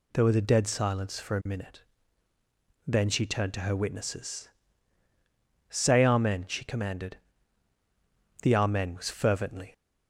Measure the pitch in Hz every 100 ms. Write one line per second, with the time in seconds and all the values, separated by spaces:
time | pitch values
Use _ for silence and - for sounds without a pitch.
0 | _ - 113 110 104 113 104 - 104 95
1 | 95 - - 101 98 95 - - _ _
2 | _ _ _ _ _ _ _ _ - 113
3 | 104 - 113 - 95 98 95 98 101 101
4 | - - - - - _ _ _ _ _
5 | _ _ _ _ _ _ _ - - 123
6 | 127 120 113 95 92 - - 123 101 92
7 | 92 - _ _ _ _ _ _ _ _
8 | _ _ _ - 135 110 104 101 90 87
9 | - - 117 98 101 95 95 _ _ _